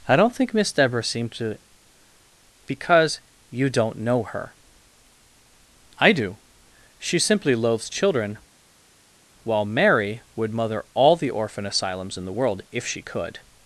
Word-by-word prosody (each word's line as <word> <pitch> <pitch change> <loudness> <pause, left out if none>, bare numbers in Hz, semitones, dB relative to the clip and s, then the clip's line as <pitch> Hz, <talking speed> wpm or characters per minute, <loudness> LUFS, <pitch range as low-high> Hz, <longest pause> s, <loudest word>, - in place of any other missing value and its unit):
"I - - +6
don't 225 +5 +5
think 250 -2 -1
Miss 210 -3 +2
Deborah 125 -5 +2
seemed" 115 0 -3
to 110 -3 -6 1.1
"Because 160 +3 +3 0.3
you 135 +3 -1
don't 115 -4 -1
know 120 +2 0
her. - - -10 1.5
I - - +9
do. - - -2 0.6
She 175 - -1
simply 180 - +3
loathes 115 -1 -1
children, 115 - -1 1.1
while 110 -2 0
Mary 105 +1 +3
would 110 -1 -4
mother 115 -2 -3
all 160 +4 +7
the 150 -5 -3
orphan 105 -2 -6
asylums 95 -1 -3
in 90 - -9
the 95 - -9
world, 110 -2 -2
if - - -6
she - - -4
could. - - -8
115 Hz, 140 wpm, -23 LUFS, 105-145 Hz, 1.5 s, I